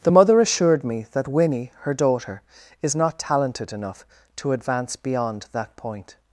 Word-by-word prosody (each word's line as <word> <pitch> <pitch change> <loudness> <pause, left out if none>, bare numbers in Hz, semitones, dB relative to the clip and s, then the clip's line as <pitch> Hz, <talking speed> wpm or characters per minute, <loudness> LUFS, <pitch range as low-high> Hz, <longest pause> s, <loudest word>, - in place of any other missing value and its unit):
The 170 - +4
mother 195 +6 +9
assured 175 - +4
me 115 -2 -5
that 135 +1 -3
Winnie, 135 -4 0
her 145 - -3
daughter, 125 -8 -1 0.4
is 155 -1 0
not 160 0 0
talented 135 -7 -2
enough 100 -3 -10 0.3
to 140 -2 -3
advance 125 0 -3
beyond 120 -5 -4
that 110 -1 -7
point. 105 -6 -12
130 Hz, 160 wpm, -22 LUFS, 115-155 Hz, 0.4 s, mother